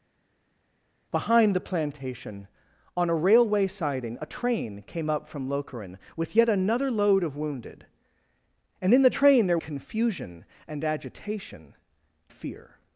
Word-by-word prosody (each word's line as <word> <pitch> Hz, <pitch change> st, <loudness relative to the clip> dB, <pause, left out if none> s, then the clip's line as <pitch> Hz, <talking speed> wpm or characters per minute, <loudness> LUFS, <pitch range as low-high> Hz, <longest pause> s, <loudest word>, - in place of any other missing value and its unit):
Behind 225 Hz, -4 st, +4 dB
the -, -, +3 dB
plantation, 130 Hz, -, -6 dB, 0.5 s
on 175 Hz, -1 st, +1 dB
a 165 Hz, -, +2 dB
railway 205 Hz, +3 st, +5 dB
siding, 140 Hz, -, -4 dB
a -, -, -6 dB
train 115 Hz, -, -3 dB
came 160 Hz, -2 st, -5 dB
up 150 Hz, -1 st, -2 dB
from 135 Hz, -3 st, -7 dB
Lokeren 120 Hz, -10 st, -6 dB, 0.2 s
with 165 Hz, +5 st, -5 dB
yet 230 Hz, 0 st, +6 dB
another 225 Hz, +7 st, +1 dB
load 205 Hz, -4 st, +3 dB
of 145 Hz, -4 st, -4 dB
wounded. 145 Hz, -4 st, -7 dB, 0.9 s
And 190 Hz, +5 st, +3 dB
in 265 Hz, -, +7 dB
the 255 Hz, -, +8 dB
train 270 Hz, -8 st, +5 dB
there 175 Hz, -1 st, +3 dB
confusion 160 Hz, -, -4 dB, 0.2 s
and 155 Hz, -1 st, -6 dB
agitation 155 Hz, -, -6 dB, 0.6 s
fear. -, -, -11 dB
170 Hz, 130 wpm, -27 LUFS, 140-215 Hz, 0.9 s, the